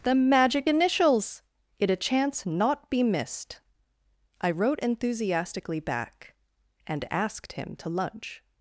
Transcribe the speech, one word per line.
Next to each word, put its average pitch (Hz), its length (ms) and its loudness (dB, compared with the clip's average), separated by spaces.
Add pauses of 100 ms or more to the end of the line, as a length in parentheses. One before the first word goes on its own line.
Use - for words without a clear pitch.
The 254 120 2
magic 262 540 4
initials! 311 760 2 (360)
It - 120 2
a 185 60 2
chance 269 500 -2
not 202 460 -2
be 247 120 2
missed. - 580 -2 (800)
I 175 100 0
wrote 208 300 0
enthusiastically 196 1000 -2
back - 540 -8 (520)
and 151 240 -4
asked - 420 -6
him - 240 -10
to - 120 -10
lunch. - 540 -8 (180)